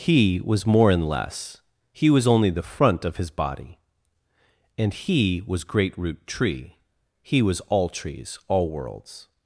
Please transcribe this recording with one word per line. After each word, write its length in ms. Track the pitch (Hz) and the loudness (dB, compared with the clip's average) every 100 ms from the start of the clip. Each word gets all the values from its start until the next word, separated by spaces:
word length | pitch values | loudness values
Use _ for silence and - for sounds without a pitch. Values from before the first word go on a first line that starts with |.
He 400 | - 156 101 90 | 4 4 4 0
was 220 | - 107 | -2 -2
more 240 | 107 110 110 | 2 4 6
and 180 | 90 78 | 4 0
less, 540 | 69 50 - - - _ _ _ | -4 -6 -10 -16 -18 _ _ _
he 160 | - 156 | 0 4
was 160 | 143 | 4
only 240 | 120 113 104 | 4 4 4
the 140 | 85 | 0
front 420 | - - 139 85 | -8 2 2 2
of 120 | 87 - | -4 -6
his 120 | 85 | -8
body 480 | - 71 67 65 - _ _ _ _ _ _ _ _ _ | -4 -6 -6 -14 -20 _ _ _ _ _ _ _ _ _
and 200 | - 107 | -2 -2
he 480 | - - 170 98 87 | -2 -2 2 2 0
was 180 | - 90 | -4 -6
Great 320 | - 110 95 | -2 -2 -2
Root 300 | - 87 76 | -2 -6 -6
Tree, 540 | - - 117 67 80 _ _ _ _ _ | -12 -4 -4 -4 -12 _ _ _ _ _
he 220 | - 139 | -2 0
was 160 | 104 87 - | 2 0 0
all 180 | 104 87 | -2 0
trees, 520 | - 82 71 - - _ | -6 -12 -12 -14 -18 _
all 240 | 95 85 | -2 -2
worlds.... 560 | 78 62 50 - - - _ | -6 -10 -12 -18 -20 -20 _